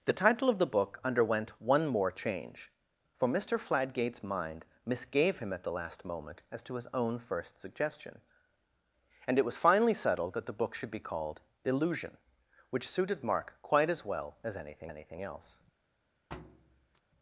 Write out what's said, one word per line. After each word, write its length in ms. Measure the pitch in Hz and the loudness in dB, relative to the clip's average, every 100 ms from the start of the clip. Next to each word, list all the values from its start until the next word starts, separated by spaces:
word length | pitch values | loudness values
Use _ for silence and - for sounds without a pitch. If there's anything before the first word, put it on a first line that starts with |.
The 80 | - | 0
title 360 | 233 196 240 262 | 4 4 4 2
of 80 | 196 | 2
the 80 | |
book 340 | 160 104 98 - | 2 2 0 -2
underwent 480 | 131 120 110 107 110 - | 0 2 4 2 -2 -8
one 260 | 113 143 | 4 4
more 260 | 160 113 92 | 4 2 0
change, 600 | - 120 92 58 - - _ _ _ _ _ | 0 -4 -4 -8 -14 -20 _ _ _ _ _
for 80 | 123 | 0
Mister 320 | 165 - 226 | 0 -2 -4
Fladgate's 640 | - 151 135 123 120 - | 0 0 0 0 -2 -2
mind 420 | 101 98 80 82 - _ | -4 -2 -2 -8 -16 _
misgave 540 | 113 123 - 139 175 - | -6 -6 0 2 2 0
him 160 | 104 | -6
at 100 | 90 | -4
the 80 | 87 | -2
last 340 | 87 82 - | -4 -6 -8
moment 360 | 92 85 76 - _ | -8 -8 -8 -14 _
as 120 | 117 | -14
to 100 | - | -8
his 140 | 123 120 | -8 -4
own 280 | 131 117 120 | -2 0 -2
first 400 | - 87 - - | -4 -4 -4 -14
suggestion, 580 | 98 - 147 - - - _ _ _ _ _ _ _ _ _ _ - | -14 -4 -4 -4 -16 -16 _ _ _ _ _ _ _ _ _ _ 2
and 100 | 131 | 2
it 80 | |
was 140 | 120 - | 2 6
finally 340 | 170 196 233 | 6 8 6
settled 400 | 208 120 87 87 | 4 2 2 0
that 140 | 113 - | -4 -6
the 100 | 107 | -2
book 160 | 113 | -2
should 160 | - 113 | -2 -6
be 180 | 107 - | -8 -6
called 340 | 85 78 78 _ _ | -6 -6 -8 _ _
'Illusion,' 540 | 131 131 165 147 - - _ _ _ _ _ | 0 2 2 0 -6 -12 _ _ _ _ _
which 180 | 127 - | -4 -2
suited 340 | - 185 175 | -2 0 0
Mark 360 | 117 90 - - | 0 0 -2 -16
quite 300 | - 147 156 | 2 4 4
as 120 | 170 | 0
well 340 | 104 85 73 - | -2 -4 -4 -8
as 140 | 113 95 | -8 -6
anything 340 | 76 73 80 | -10 -12 -12
anything 340 | 76 78 82 | -12 -12 -10
else. 420 | 95 76 - - _ _ _ _ _ _ _ - - - _ _ _ _ _ _ | -10 -10 -16 -20 _ _ _ _ _ _ _ -14 -14 -20 _ _ _ _ _ _